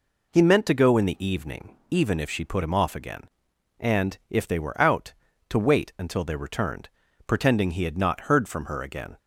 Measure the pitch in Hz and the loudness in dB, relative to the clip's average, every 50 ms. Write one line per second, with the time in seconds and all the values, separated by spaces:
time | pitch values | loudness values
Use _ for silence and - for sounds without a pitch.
0 | _ _ _ _ _ _ _ 170 170 170 185 214 214 - 151 127 135 127 120 113 | _ _ _ _ _ _ _ 6 8 8 6 6 4 0 2 4 6 6 6 6
1 | 101 92 - _ 95 95 95 82 78 76 60 - - - - _ _ _ 165 180 | 4 2 -2 _ -2 -2 -2 -4 -4 -8 -12 -12 -14 -18 -20 _ _ _ 0 0
2 | 156 104 92 78 76 - - - 82 - - 98 85 78 90 98 92 80 - 78 | 2 2 0 -2 -2 -6 -6 -8 -8 -4 -4 -4 -2 0 0 0 0 0 -4 -12
3 | - 62 50 50 - - _ _ _ _ _ _ _ _ _ _ - 120 110 101 | -12 -12 -14 -14 -16 -20 _ _ _ _ _ _ _ _ _ _ -2 0 0 2
4 | 95 95 - _ _ _ - 110 - - 92 82 76 69 - - 143 160 123 - | 0 -2 -4 _ _ _ -2 -2 -2 0 -4 -4 -4 -6 -2 0 0 0 0 -2
5 | _ - _ _ _ _ _ _ _ _ - 117 104 135 151 123 - - _ - | _ -14 _ _ _ _ _ _ _ _ -2 0 2 2 2 2 0 -6 _ -10
6 | 90 82 - 95 87 80 78 71 71 - - - 123 135 - 50 - - _ _ | -10 -4 -4 -4 -4 -4 -6 -6 -8 -8 -4 -4 -4 -4 -4 -8 -16 -20 _ _
7 | _ _ _ _ _ - 117 - - 135 123 104 98 92 82 95 90 82 76 90 | _ _ _ _ _ -4 -2 2 2 2 2 2 0 0 0 -2 -4 -4 -2 0
8 | 98 87 - - - - 147 147 107 - - 85 73 - - 65 65 - - 139 | 0 0 -2 -4 -2 0 0 0 0 -2 -8 -10 -8 -6 -8 -8 -8 -8 -10 -12
9 | - 50 - _ _ | -12 -12 -16 _ _